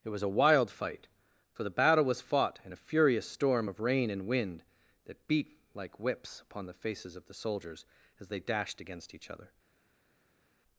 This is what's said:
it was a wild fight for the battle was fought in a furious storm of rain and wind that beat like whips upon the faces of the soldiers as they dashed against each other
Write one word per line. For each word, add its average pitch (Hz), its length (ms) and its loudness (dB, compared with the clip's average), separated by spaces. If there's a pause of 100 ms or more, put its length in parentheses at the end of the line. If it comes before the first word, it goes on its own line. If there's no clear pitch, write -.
it 113 60 -6
was 104 140 -2
a 101 60 0
wild 131 420 6
fight - 360 -8 (460)
for 120 100 -8
the 101 60 -2
battle 151 340 4
was 127 180 0
fought 135 440 0
in 92 80 -12
a - 60 -12
furious 143 500 2
storm 123 420 0
of 98 120 -8
rain 123 320 0
and 98 160 -4
wind 101 360 -2 (420)
that - 220 -18
beat 151 220 0 (240)
like 95 260 -12
whips - 420 -4
upon - 240 -10
the 90 80 -12
faces 95 420 -8
of 87 120 -16
the - 60 -18
soldiers 95 520 -6 (340)
as 95 100 -14
they 101 100 -4
dashed 104 420 -4
against 87 340 -12
each - 160 -18
other - 220 -14 (1300)